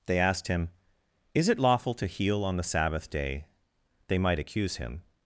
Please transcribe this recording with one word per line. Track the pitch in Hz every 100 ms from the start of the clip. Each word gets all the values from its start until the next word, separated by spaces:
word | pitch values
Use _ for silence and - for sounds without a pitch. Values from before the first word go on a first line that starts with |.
They | - 90
asked | 92 95 -
him, | 87 85 _ _ _ _ _ _
"Is | 143 175
it | 220
lawful | 131 123 -
to | 117 92
heal | - 98 104
on | 98 90
the |
Sabbath | 85 85 80 78 -
day?" | 73 69 69 78 _ _ _ _ _ -
they | 92
might | 92 82
accuse | 73 110 98 -
him. | 58 71 - _